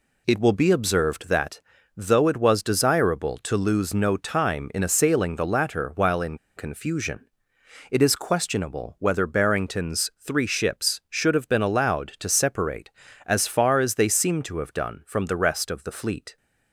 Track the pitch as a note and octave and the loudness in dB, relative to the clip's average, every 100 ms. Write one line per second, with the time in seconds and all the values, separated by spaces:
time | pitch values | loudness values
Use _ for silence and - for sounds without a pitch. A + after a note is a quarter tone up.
0 | _ _ - A2 A#2 G2 E3+ E3+ G2+ F#2 | _ _ 0 4 4 4 2 2 2 2
1 | D#2 D2+ - E2+ C#2+ - _ _ _ - | 2 -2 -2 0 0 -10 _ _ _ -14
2 | F#2+ A2+ D#3 B2+ A#2 G#2+ - G#2 B2+ E3 | 2 4 4 4 2 2 0 0 2 4
3 | G#2 D2+ D2+ B1 - G#2+ G2 G#2+ F#2 G2+ | 2 0 -4 -6 -4 -2 0 0 0 0
4 | G#2 G2 - D#3+ C#3+ D2+ C#2 - F#2 - | 0 -2 -4 -2 -2 -4 -6 -4 -2 2
5 | D#3 D#3 F2 E2 E2+ A#2 D#3 D#2+ C2+ E2 | 2 2 0 -2 -2 0 -2 -4 -6 0
6 | F#2+ F2 E2+ D#2 _ - D#2 C#2+ D#3 D#3+ | 0 2 -4 -8 _ -12 -12 -8 -6 -6
7 | F2+ A#1+ _ _ _ _ _ - - - | -6 -10 _ _ _ _ _ -20 -4 2
8 | C3+ - - F3 - G#2+ D#2+ C2+ A#1 - | 4 2 -2 -2 0 -4 -4 -8 -10 0
9 | G2+ F#2+ F2 G2+ G#2 G2+ F#2 G2+ E2+ D#2+ | 0 2 2 2 4 2 -2 -4 -4 -4
10 | - _ - C#3+ A#2+ - G#2+ - - - | -6 _ -4 -2 -2 0 -2 0 -4 -4
11 | _ - D#3+ D3+ B2+ A#2+ G2+ A2+ C3 D#2 | _ -2 0 0 0 0 2 0 0 -2
12 | C#2 - G2 - C#3 - D#2+ A#1 - _ | -4 -10 -2 0 0 0 -4 -4 -12 _
13 | - - - G2+ - - B2 C3+ B2+ - | -20 -18 -2 -2 0 2 4 4 2 2
14 | G#2+ - F3+ E3 - E2+ D2 - A#1+ A#1 | 2 2 0 -2 -4 -6 -6 -6 -6 -8
15 | _ G#2+ F#2 F2+ F2+ - - D2+ - - | _ -4 -2 2 2 0 -6 -6 -8 -6
16 | A2 F#2 - - _ _ _ | -6 -6 -10 -20 _ _ _